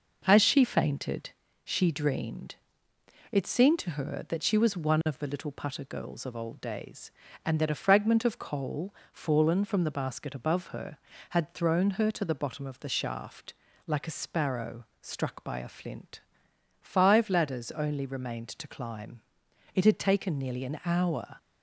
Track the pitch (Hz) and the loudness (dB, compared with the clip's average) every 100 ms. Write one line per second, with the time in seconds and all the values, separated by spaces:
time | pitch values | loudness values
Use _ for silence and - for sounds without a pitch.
0 | _ _ - 214 - 285 247 - 151 139 | _ _ 6 6 6 4 4 4 0 -2
1 | - 143 - _ _ _ - - 180 147 | -4 -6 -8 _ _ _ -8 0 0 2
2 | 147 131 117 127 131 - _ _ _ _ | -2 -2 -6 -8 -12 -16 _ _ _ _
3 | _ - - 202 - - 269 330 - 143 | _ -20 -2 -2 0 4 4 4 -2 -4
4 | 135 - - 165 - 214 226 175 151 156 | -4 -6 -6 -4 0 2 2 2 2 2
5 | 156 139 139 139 147 - 143 - 135 135 | 2 -2 -6 -4 -6 -6 -6 -6 -8 -8
6 | 120 123 131 117 117 123 120 107 - - | -8 -8 -8 -6 -8 -6 -8 -6 -10 -16
7 | - _ - - - 160 156 147 - 208 | -20 _ -20 -8 -2 0 0 0 6 6
8 | 214 233 233 - - 139 131 131 190 - | 6 2 2 -2 -6 -4 -4 -4 -6 -12
9 | - - - 151 156 180 202 190 160 143 | -20 -8 2 4 6 4 2 2 0 0
10 | 135 - 143 135 156 180 - 123 - 147 | -4 -6 -10 -4 0 0 -2 -8 -8 -12
11 | _ - - 175 156 - 170 165 196 185 | _ -20 0 0 0 0 2 4 2 2
12 | 214 - 170 151 139 - 139 127 143 - | 0 0 -2 -2 -2 -4 -10 -8 -6 -4
13 | 127 120 127 - - - _ _ - 151 | -4 -6 -10 -16 -20 -20 _ _ -2 -2
14 | - - - 165 143 123 117 113 - _ | -2 -10 -4 -2 0 -2 -6 -10 -16 _
15 | - - 135 - - 123 123 - 117 117 | -14 -4 -4 -4 -8 -8 -8 -12 -12 -12
16 | - - _ _ _ _ _ _ - 190 | -14 -20 _ _ _ _ _ _ -2 4
17 | 190 214 220 180 143 127 117 - 151 143 | 6 6 4 0 0 -4 -8 -4 -2 -2
18 | 135 131 127 117 113 - - - 120 107 | -4 -6 -6 -6 -8 -12 -14 -8 -8 -6
19 | 107 113 _ _ _ _ _ - 208 202 | -10 -14 _ _ _ _ _ 4 4 4
20 | - 196 - 143 131 123 127 151 175 175 | 0 0 0 -4 -4 -4 -6 -6 -2 0
21 | 180 135 - 147 _ _ | 0 -2 -6 -16 _ _